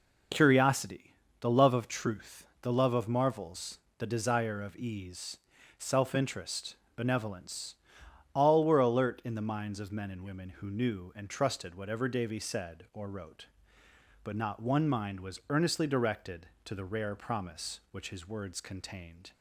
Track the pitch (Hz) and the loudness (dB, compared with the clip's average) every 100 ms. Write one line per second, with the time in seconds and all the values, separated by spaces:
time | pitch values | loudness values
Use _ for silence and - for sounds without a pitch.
0 | _ _ _ - 151 131 135 131 95 98 | _ _ _ 6 8 8 6 2 -4 -12
1 | - _ _ _ 120 120 135 123 110 - | -18 _ _ _ 2 8 8 6 -2 -4
2 | 127 104 - - - _ 123 123 131 120 | -4 -4 -10 -20 -20 _ 0 2 4 2
3 | 104 123 131 107 82 90 - - _ _ | 0 2 2 0 -10 -10 -12 -14 _ _
4 | 107 117 107 120 113 104 101 90 120 104 | -4 -2 2 2 0 -4 -8 -8 -6 -6
5 | 90 90 - - _ _ - _ - 131 | -8 -12 -12 -14 _ _ -20 _ 0 2
6 | 131 135 135 101 85 - - - _ - | 2 0 -2 -4 -8 -10 -10 -18 _ -4
7 | 123 127 110 90 - - - - _ - | 0 0 -2 -10 -12 -12 -12 -16 _ -20
8 | - - _ 135 147 160 156 151 123 123 | -20 -20 _ 4 6 6 6 6 6 4
9 | 127 117 123 110 110 107 104 98 101 104 | 2 -2 -6 -4 -4 -4 -6 -6 -6 -6
10 | 98 92 98 92 92 - 101 101 123 101 | -6 -8 -10 -10 -12 -10 -8 0 0 0
11 | 90 104 101 - 139 - 90 87 98 110 | -8 -14 -12 0 0 0 -10 -10 -8 -4
12 | 131 123 117 107 - 110 87 82 - 107 | -2 -2 -2 -4 -4 -6 -6 -14 -18 -12
13 | 101 98 80 - - _ _ - - - | -10 -10 -12 -18 -20 _ _ -20 -20 -20
14 | _ - - 107 110 - 117 143 156 123 | _ -12 -6 -2 -2 -2 0 2 4 0
15 | 101 95 95 90 - 147 170 - 156 135 | -2 -6 -10 -12 0 2 2 2 2 4
16 | 117 101 - 85 - _ - 98 95 110 | 2 0 -8 -12 -14 _ -10 -8 -4 -4
17 | 104 101 - 113 90 76 - - _ 95 | -4 -6 -4 -4 -4 -8 -12 -12 _ -12
18 | - 98 87 110 98 90 - 98 - 95 | -10 -12 -10 -8 -8 -10 -10 -12 -10 -12
19 | 85 82 92 _ | -14 -18 -20 _